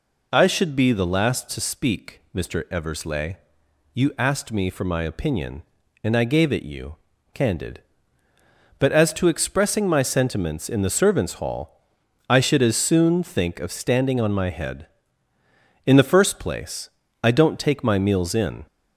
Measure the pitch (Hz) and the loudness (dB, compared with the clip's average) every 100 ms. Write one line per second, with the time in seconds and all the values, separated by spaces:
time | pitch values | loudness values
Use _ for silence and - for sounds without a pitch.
0 | _ _ _ 127 185 - 170 135 127 107 | _ _ _ 4 4 2 -2 2 2 2
1 | 87 92 110 131 - - - - 139 95 | 0 2 0 -2 -6 -8 -8 -4 -2 -2
2 | - - _ 95 85 87 - 90 78 76 | -8 -20 _ -6 -4 -4 -4 -6 -6 -8
3 | 80 73 78 95 _ _ _ _ _ 120 | -6 -6 -6 -10 _ _ _ _ _ -2
4 | 139 - 123 143 - 110 92 - 95 85 | -2 0 -4 -4 -6 -4 -4 -4 -4 -4
5 | 82 - 160 113 64 67 - _ _ _ | -4 -6 -4 -4 -6 -12 -18 _ _ _
6 | 107 117 117 151 160 107 73 67 65 76 | -2 0 2 2 2 -2 -6 -12 -14 -16
7 | _ _ _ - 131 82 60 - _ _ | _ _ _ -4 -2 -2 -6 -12 _ _
8 | _ _ _ _ _ _ _ _ 135 156 | _ _ _ _ _ _ _ _ 2 4
9 | 160 - 180 156 - 185 202 - 202 151 | 2 2 0 0 -2 0 0 0 0 0
10 | 127 139 127 113 85 78 - 110 95 - | 2 0 0 -2 -4 -4 -6 -2 -2 2
11 | 196 185 87 - 71 60 71 _ _ _ | 2 2 -4 -6 -8 -8 -12 _ _ _
12 | _ _ - 123 - 147 120 113 - 165 | _ _ 2 2 4 2 2 2 2 2
13 | 165 180 175 - 87 - 87 - - 127 | 2 0 -4 -2 -4 -4 -10 -6 -2 0
14 | 131 127 107 101 92 85 71 65 - _ | 0 -2 0 -2 -4 -4 -8 -10 -16 _
15 | _ _ _ _ _ _ _ _ - 135 | _ _ _ _ _ _ _ _ 6 6
16 | 127 185 202 - - 60 - - - _ | 8 4 4 -2 -6 -6 -8 -12 -14 _
17 | _ _ 113 123 160 - - - 120 98 | _ _ 2 4 4 2 -2 0 0 2
18 | 101 95 87 113 90 58 - _ _ | 2 2 0 -2 -2 -6 -16 _ _